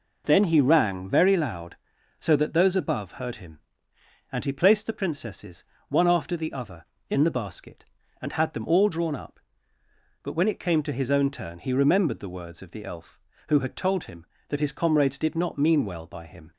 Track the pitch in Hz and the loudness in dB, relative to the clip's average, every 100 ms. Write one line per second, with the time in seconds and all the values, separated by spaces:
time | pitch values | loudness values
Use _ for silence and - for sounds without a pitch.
0 | _ _ - 170 196 160 131 160 107 92 | _ _ 2 4 6 4 6 4 2 -2
1 | 95 139 185 190 139 87 85 - _ _ | 0 2 4 2 0 -6 -10 -16 _ _
2 | _ _ - 147 147 165 190 180 151 123 | _ _ 0 2 2 2 2 2 -2 -4
3 | 95 - 123 - 87 78 _ _ _ _ | -6 -8 -8 -8 -12 -16 _ _ _ _
4 | _ _ _ 127 135 139 185 214 - - | _ _ _ -4 -4 4 4 4 0 -4
5 | 190 143 113 - 104 85 _ _ _ 143 | -4 -4 -8 -10 -14 -16 _ _ _ 2
6 | 175 175 135 170 160 135 117 85 _ _ | 4 2 0 -6 -4 -6 -10 -14 _ _
7 | _ 139 160 123 101 - - - - _ | _ 2 2 2 -6 -10 -16 -20 -20 _
8 | _ _ 151 - 160 123 - 175 202 160 | _ _ -8 -2 -2 -2 0 2 2 0
9 | 170 131 82 _ _ _ _ _ _ _ | -4 -4 -8 _ _ _ _ _ _ _
10 | _ _ - 160 202 185 - 160 151 131 | _ _ -6 0 0 0 0 0 0 -4
11 | 123 143 139 139 87 85 131 127 139 190 | 0 2 0 -2 -10 -8 -2 2 4 4
12 | 170 110 98 90 85 82 90 110 104 87 | 2 -2 -6 -8 -10 -12 -12 -10 -8 -10
13 | - _ _ _ - 147 131 - 185 190 | -12 _ _ _ 0 0 0 -2 -2 -2
14 | - 85 - _ _ 147 143 - 170 151 | -4 -14 -16 _ _ -2 -2 0 2 4
15 | 139 - 156 160 170 - 156 156 104 85 | 2 0 -2 0 -4 0 2 2 0 -6
16 | 82 85 82 87 80 | -8 -12 -12 -16 -16